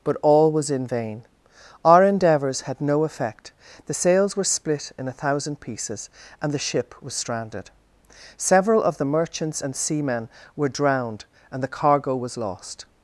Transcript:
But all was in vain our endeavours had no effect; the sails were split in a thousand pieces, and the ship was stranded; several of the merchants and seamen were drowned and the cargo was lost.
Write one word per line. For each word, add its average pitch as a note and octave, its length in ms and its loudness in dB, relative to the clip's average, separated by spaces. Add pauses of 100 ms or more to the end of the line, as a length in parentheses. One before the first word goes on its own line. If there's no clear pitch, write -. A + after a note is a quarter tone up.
But D3 200 -2
all D3+ 280 6
was D3+ 200 -2
in C3 160 -2
vain A#2 400 -6 (580)
our E3+ 200 8
endeavours D#3+ 580 2
had - 180 -10
no D3 240 2
effect; - 480 -6 (340)
the D3 80 -6
sails F#3+ 440 2
were G3 80 -2
split - 540 -4
in C3 100 -8
a B2+ 40 -6
thousand C#3+ 480 -4
pieces, - 500 -10 (320)
and D3+ 100 -2
the C#3+ 60 -4
ship - 440 -4
was C3+ 120 -12
stranded; A2+ 560 -8 (640)
several G3 460 4
of E3+ 160 0
the C#3+ 80 -4
merchants D#3 560 -4
and C3+ 160 -8
seamen C3 540 -4 (260)
were D3 140 -2
drowned B2+ 560 -2 (260)
and C3 120 -6
the C3+ 40 -4
cargo C#3+ 480 2
was B2 220 -8
lost. - 480 -10 (200)